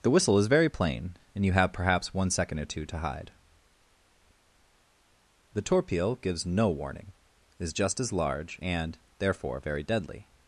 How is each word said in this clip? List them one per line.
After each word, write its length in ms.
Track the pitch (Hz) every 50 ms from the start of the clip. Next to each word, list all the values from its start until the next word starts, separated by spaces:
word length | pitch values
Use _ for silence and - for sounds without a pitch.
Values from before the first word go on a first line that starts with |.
The 80 | - 117
whistle 300 | 139 185 - - 98 101
is 80 | 101
very 220 | 110 135 156 165 151
plain, 460 | - - 95 78 64 58 - 92 90 - _ _ _
and 100 | 101 98
you 60 | 95 92
have 200 | 95 92 92 -
perhaps 400 | - 90 92 90 87 - - -
one 180 | 95 92 90
second 280 | - - 87 - - 78
or 60 | 73
two 200 | - - 80 78
to 100 | 78 - 80
hide. 320 | 82 76 65 78 - - - _ _ _ _ _ _ _ _ _ _ _ _ _ _ _ _ _ _ _ _ _ _ _ _ _ _ _ _ _ _ _ _ _ _ _ _ _ _ _ _ _ _ _ -
The 80 | 107
torpille 580 | 101 - 185 185 175 - 98 82 87 107 127 -
gives 240 | - 95 87 82 -
no 240 | 90 87 101 113 101
warning, 440 | 80 71 71 67 - - - 95 - _ _ _ _ _ _ _ _ _
is 140 | 92 82 -
just 260 | - 98 - - -
as 140 | 127 110 104
large, 460 | 90 80 71 67 73 82 82 - -
and, 360 | 78 90 87 85 80 82 82 - _ _ _ _
therefore, 400 | 98 98 92 - - 69 62 69
very 240 | - 76 73 73
deadly. 460 | 76 - 113 110 82 - - - - _ _ _ _